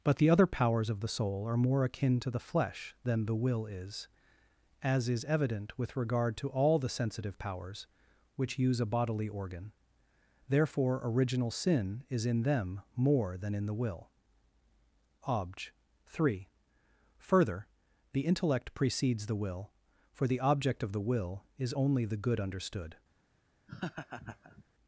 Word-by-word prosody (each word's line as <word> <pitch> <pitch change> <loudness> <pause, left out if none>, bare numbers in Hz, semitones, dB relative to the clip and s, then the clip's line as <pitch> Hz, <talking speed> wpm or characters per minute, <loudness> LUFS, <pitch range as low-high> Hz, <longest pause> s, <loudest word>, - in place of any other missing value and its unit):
But 145 -3 +4
the 150 - +7
other 180 +3 +9
powers 115 -6 +2
of 110 -3 -2
the 115 - -3
soul 100 -3 -2
are 115 0 0
more 130 +2 +4
akin 125 0 +2
to 130 - -3
the 120 - -2
flesh - - -2
than 115 -3 0
the 115 - 0
will 115 -1 0
is, 100 0 -9 0.7
as 130 -2 +2
is 120 -2 0
evident 135 -9 -1
with 120 -3 -4
regard 120 -3 0
to 140 +6 -4
all 145 +4 +4
the 125 - -2
sensitive 110 -5 -4
powers, 95 -1 -8 0.5
which 130 -1 -2
use 130 -2 +3
a 120 - +2
bodily 115 -1 -1
organ. 100 0 -9 0.8
Therefore 140 -2 +3
original 125 0 +1
sin 120 - 0
is 120 -4 -2
in 120 -1 +2
them 110 -8 0
more 125 -8 +3
than 105 +2 -5
in 105 0 -3
the 105 - -3
will. 115 -2 -4 1.2
Obj. 95 -6 -3 0.4
Three: 105 - 0 0.7
Further, 155 - +3 0.5
the 135 - +1
intellect 155 -5 +1
precedes 125 -5 +1
the 115 - -1
will, 100 -1 -6 0.4
for - - -1
the 130 0 +1
object 135 -1 +2
of 110 -4 -4
the 105 - -2
will 100 -4 -2 0.2
is 130 0 -2
only 135 -3 +2
the 110 0 -3
good 115 +2 0
understood. 95 -3 -6
120 Hz, 150 wpm, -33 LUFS, 105-130 Hz, 1.2 s, other